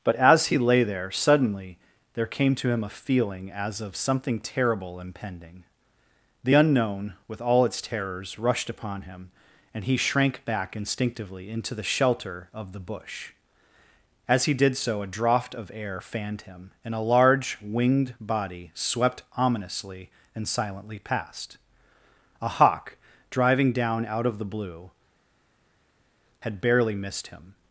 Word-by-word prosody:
But - - +3
as 160 +5 +8
he - - +3
lay 125 -1 +5
there, 95 -4 -5
suddenly 100 -9 +2 0.4
there 115 - -1
came 135 +3 +1
to 125 - -1
him 120 -2 0
a 105 - -8
feeling 100 -7 -2
as 100 +1 -6
of 100 -4 -9
something 130 -3 -1
terrible 100 -10 -2
impending. 90 -1 -13 0.8
The 130 +3 +5
unknown 115 - +4
with 110 0 -11
all 120 +1 +5
its - - -2
terrors 95 -3 -7
rushed 120 +1 0
upon 100 -4 -8
him, 90 0 -16 0.4
and 110 - -7
he 130 0 +2
shrank 135 -1 +1
back 110 -2 -4
instinctively 105 -3 -4
into 115 +2 -5
the 110 - -8
shelter 105 -10 0
of 105 -4 -11
the 105 - -11
bush. 90 - -10 1.0
As 125 +1 +5
he 150 - +3
did 135 -1 +3
so, 115 -6 -2
a - - -8
draught 120 +5 +1
of 115 -7 -11
air 100 -4 -8
fanned 105 -2 -7
him, 95 0 -18
and 115 -1 -5
a 110 - -4
large, 130 +3 +5
winged 125 +5 +1
body 95 -6 -5
swept 125 +9 0
ominously 95 -6 -3 0.2
and 110 -2 -7
silently 105 -2 -4
past. - - -6 0.8
A - - -2
hawk, - - +4 0.4
driving 130 +1 +4
down 115 -2 -1
out 115 +2 -2
of 110 -4 -3
the 110 - -5
blue, 95 -4 -9 1.5
had 105 -5 -7
barely 120 -3 +3
missed 100 0 -6
him. 90 +6 -20
110 Hz, 150 wpm, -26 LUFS, 95-125 Hz, 1.5 s, as